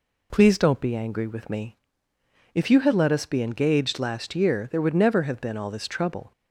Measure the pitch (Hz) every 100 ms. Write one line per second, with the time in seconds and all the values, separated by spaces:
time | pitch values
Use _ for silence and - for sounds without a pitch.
0 | _ _ _ - 208 196 160 135 123 117
1 | 113 107 110 113 - 107 110 _ _ _
2 | _ _ _ _ _ - - 262 269 208
3 | 156 151 - 131 117 117 147 147 131 -
4 | 123 117 - 165 190 113 120 160 156 165
5 | 220 214 143 120 117 107 104 107 - -
6 | 175 101 104 _ _